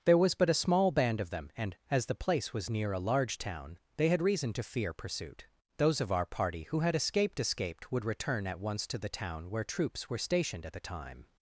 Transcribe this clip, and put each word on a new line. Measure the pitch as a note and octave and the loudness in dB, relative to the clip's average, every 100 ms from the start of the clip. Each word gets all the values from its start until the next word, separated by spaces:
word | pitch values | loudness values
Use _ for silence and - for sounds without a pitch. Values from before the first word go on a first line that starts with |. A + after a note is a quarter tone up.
There | - E3+ | 8 8
was | F#3 | 6
but | - E3+ | 4 2
a | D#3 | 4
small | - F3+ F#3+ | 4 4 4
band | C#3 A#2+ A2 | 4 2 2
of | F2+ | -2
them; | F2 C#2+ | -4 -6
and, | - G#2+ - _ | -4 -6 -6 _
as | C#3 - | 0 0
the | |
place | A#2+ - D#3+ - | -2 0 0 0
was | A2+ F2+ | -4 -2
near | A2 G#2 | 0 0
a | F#2 | 0
large | F#2+ C3 B2 - | 2 2 0 -4
town, | G#2+ E2 C#2+ E2+ _ - | -6 -6 -10 -14 _ 0
they | D#3+ | 2
had | F3 | 4
reason | F#3 G3+ B2 | 2 2 0
to | G#2+ | -4
fear | - B2+ G2 | -4 -2 -2
pursuit. | - A#2+ - D#2 - - _ _ - | -4 -8 -8 -10 -14 -20 _ _ 0
Those | D3+ D#3 | 2 2
of | G#2 | 0
our | F2+ | 0
party | F2 - F#2 E2+ | 0 0 -2 -2
who | D#2 D#3+ | -4 0
had | E3+ | 2
escaped | D#3+ - G#3 G#3 - | 0 0 0 0 0
escaped | A#2+ - F#2 D#2+ - | -4 -2 -4 -4 -4
would | B2+ | -2
return | A2 G#2+ - A#2 F#2+ | -2 -4 -2 -2 -2
at | F2+ | -4
once | G#2 G#2 - | -4 -4 -4
to | G#2+ | -6
the | G#2 | -6
town | - F#2 D#2+ F2 | -6 -6 -6 -4
where | A2 | -4
troops | G#2+ - D#3+ - - | -4 -2 -2 -2 -6
were | A#2+ | -6
stationed | - F3+ E3 F#2+ | 0 0 0 -6
at | D#2+ | -10
the | F#2 | -10
time. | - F2 C2 B1 - _ | -8 -8 -10 -14 -20 _